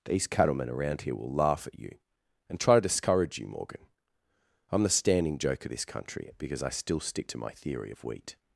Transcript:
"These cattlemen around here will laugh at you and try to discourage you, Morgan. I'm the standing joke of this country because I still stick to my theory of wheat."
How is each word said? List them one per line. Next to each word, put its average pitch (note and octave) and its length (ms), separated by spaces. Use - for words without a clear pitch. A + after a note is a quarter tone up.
"These - 220
cattlemen C2+ 420
around C#2+ 320
here B1+ 140
will A1+ 180
laugh D2+ 340
at - 120
you - 180
and F2 100
try A#2+ 160
to A#2+ 60
discourage F#2 560
you, G#1 80
Morgan. - 400
I'm G#2 120
the G2+ 60
standing E2+ 480
joke C2+ 280
of - 60
this - 140
country - 520
because C#2+ 260
I C2 60
still D#2+ 300
stick - 300
to - 100
my A1+ 140
theory A1+ 400
of A#1 160
wheat." G#1+ 320